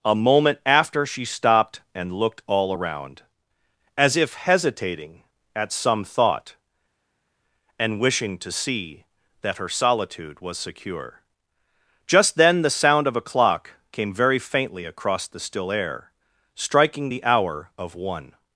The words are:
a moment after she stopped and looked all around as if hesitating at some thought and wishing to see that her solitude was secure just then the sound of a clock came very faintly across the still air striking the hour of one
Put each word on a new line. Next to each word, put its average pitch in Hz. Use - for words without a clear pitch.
a 107
moment 143
after 143
she 131
stopped 113
and 90
looked 110
all 98
around 76
as 143
if 160
hesitating 95
at 107
some 110
thought 104
and 110
wishing 113
to -
see 85
that 98
her 92
solitude 98
was 87
secure -
just -
then 170
the 151
sound 147
of 120
a 117
clock 107
came 104
very 127
faintly 120
across 95
the 98
still 95
air 90
striking 147
the 123
hour 92
of 90
one 87